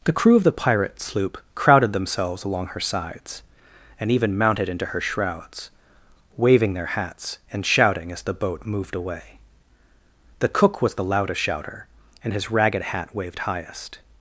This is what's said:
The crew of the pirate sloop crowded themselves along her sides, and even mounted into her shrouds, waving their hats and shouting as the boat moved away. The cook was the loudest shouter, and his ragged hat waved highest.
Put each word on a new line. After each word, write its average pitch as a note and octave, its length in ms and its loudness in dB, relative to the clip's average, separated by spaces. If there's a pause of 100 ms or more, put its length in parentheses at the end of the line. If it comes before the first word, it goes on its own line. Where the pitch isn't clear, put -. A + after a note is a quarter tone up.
The D#3+ 80 2
crew A#3 220 6
of G#3+ 80 4
the D3+ 80 6
pirate - 480 0
sloop - 380 -4 (160)
crowded C3 400 6
themselves F#2 500 -4
along F#2 240 -4
her - 120 -10
sides, - 640 -8 (560)
and A2 120 -2
even A2+ 260 2
mounted G#2+ 300 2
into F2+ 200 -4
her F2+ 140 -6
shrouds, - 680 -6 (680)
waving A#2 360 6
their F2 240 -6
hats - 400 -8 (160)
and G2+ 100 -4
shouting F#2 480 2
as F2 120 -10
the G2+ 100 -4
boat F2+ 320 -4
moved G2+ 300 -4
away. F2+ 420 -8 (1040)
The B2 100 0
cook - 320 2
was A#2 140 0
the G2 100 -4
loudest F#2+ 380 -2
shouter, - 480 -6 (360)
and A2 120 -4
his G#2 160 -6
ragged G#2+ 320 2
hat - 320 -2
waved F2+ 240 -6
highest. - 600 -8 (200)